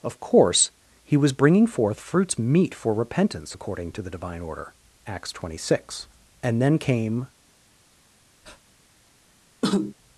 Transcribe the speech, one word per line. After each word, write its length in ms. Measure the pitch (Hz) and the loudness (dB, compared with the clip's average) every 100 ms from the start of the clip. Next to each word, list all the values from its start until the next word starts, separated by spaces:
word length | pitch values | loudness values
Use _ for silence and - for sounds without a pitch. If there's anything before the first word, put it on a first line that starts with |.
Of 160 | 156 - | -8 -10
course, 520 | - 233 101 87 - _ _ _ | 4 6 6 4 0 _ _ _
he 140 | - 147 | 0 2
was 160 | 143 | 2
bringing 340 | 131 139 185 226 | 4 6 6 4
forth 320 | - 104 107 | 2 0 -2
fruits 400 | - 170 190 - | -2 -2 0 -2
meet 340 | 113 160 170 | 2 2 2
for 200 | - 113 | -2 -2
repentance, 600 | 107 120 - 208 - 76 | -2 -2 0 0 -2 -12
according 400 | - - 90 85 | -12 -10 -8 -8
to 100 | 92 | -10
the 80 | 90 | -10
Divine 300 | 87 90 85 | -10 -10 -10
order 340 | 82 73 - _ _ _ - | -10 -10 -12 _ _ _ -12
Acts 260 | 92 - | -12 -12
twenty 440 | - 87 80 - - | -12 -10 -10 -2 -2
six. 300 | - - - _ _ _ | -2 -16 -16 _ _ _
And 200 | 123 113 | -2 2
then 180 | 135 156 | 2 2
came 480 | - 120 110 113 127 _ _ _ _ _ _ _ _ _ _ _ - - _ _ _ _ _ _ _ _ _ _ - 202 202 - _ | 0 -2 -2 -6 -8 _ _ _ _ _ _ _ _ _ _ _ -20 -20 _ _ _ _ _ _ _ _ _ _ -2 0 -2 -10 _